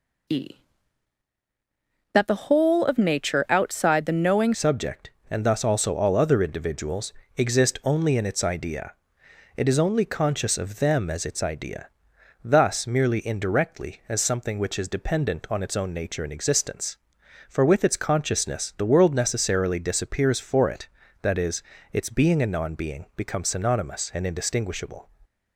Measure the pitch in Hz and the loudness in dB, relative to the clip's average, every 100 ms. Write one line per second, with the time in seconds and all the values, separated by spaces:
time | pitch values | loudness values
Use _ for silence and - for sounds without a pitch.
0 | _ _ _ 151 - - _ _ _ _ | _ _ _ -6 -6 -18 _ _ _ _
1 | _ _ _ _ _ _ _ _ _ _ | _ _ _ _ _ _ _ _ _ _
2 | _ 202 208 202 - 294 320 339 - 254 | _ 0 2 -2 4 4 6 4 2 2
3 | 180 147 - 143 - 175 - - 170 156 | 2 0 0 -2 2 2 0 0 2 2
4 | 156 165 175 202 226 226 151 131 73 - | 2 0 2 2 2 2 0 0 -4 -8
5 | - _ _ 110 113 107 120 104 - 78 | -20 _ _ -2 0 2 2 0 0 0
6 | 101 95 156 120 87 80 82 73 73 90 | 2 2 4 4 2 -2 -6 -4 -6 -6
7 | - - _ - 123 123 127 - - 151 | -8 -16 _ -4 2 4 4 2 0 2
8 | 160 127 104 - 90 90 85 73 50 _ | 2 2 0 -2 -2 -2 -4 -6 -10 _
9 | _ _ - - _ - 135 131 170 226 | _ _ -20 -20 _ -2 2 4 2 2
10 | 196 - 151 143 113 - 92 104 147 151 | -2 0 0 0 -2 -4 -6 -2 0 2
11 | 87 80 78 - 85 76 69 - - _ | 0 -4 -6 -4 -4 -4 -10 -12 -14 _
12 | _ _ _ _ 117 147 131 - - 127 | _ _ _ _ 2 4 4 0 -2 2
13 | 127 117 117 107 98 113 165 - - - | 2 0 -2 -2 0 0 -2 -6 -12 -12
14 | - 113 - 120 117 104 101 - 92 95 | -6 -4 -2 -2 -4 -4 -4 -4 -6 -6
15 | - 160 127 82 - 104 92 104 95 85 | -2 -2 -2 -4 -6 -6 -4 -4 -4 -6
16 | 82 - 76 73 139 143 - - - - | -8 -6 -8 -4 0 0 -2 -8 -10 -12
17 | _ _ _ - - - 135 196 196 - | _ _ _ -20 -8 2 4 4 2 0
18 | - 151 - - - 69 - - 104 147 | 0 0 0 -4 -4 -6 -10 -4 4 6
19 | 180 131 120 120 - 95 92 87 87 - | 6 4 -2 -2 0 2 0 -2 -2 -4
20 | - - 135 127 - 135 101 - - _ | -4 0 2 0 0 2 2 -2 -14 _
21 | - _ 101 92 87 - - - _ 104 | -20 _ -2 0 -2 -4 -12 -20 _ -6
22 | - 117 160 160 117 87 80 78 80 71 | -2 2 4 4 2 0 -4 -4 -6 -8
23 | - - - 98 87 95 110 120 73 - | -12 -10 -6 -4 -4 -2 0 0 -2 -8
24 | - 87 92 82 - 120 104 - - - | -8 -4 -4 -4 -2 -2 -2 -6 -10 -12
25 | - _ _ _ _ | -18 _ _ _ _